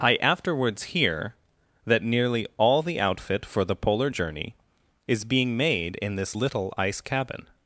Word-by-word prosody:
I 120 -1 +7
afterwards 145 - +1
hear - - +1 0.5
that 115 0 +4
nearly 120 -1 +1
all 125 +7 +5
the 170 0 -4
outfit 95 -2 -1
for - - 0
the - - -2
Polar 110 +7 +1
journey 80 - -5 0.5
is 110 -3 +1
being 125 -1 +2
made 120 - +1
in 100 -1 -4
this 95 +2 -4
little 105 -5 -2
ice 95 +1 -1
cabin. 135 -2 -4
115 Hz, 155 wpm, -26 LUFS, 100-130 Hz, 0.5 s, I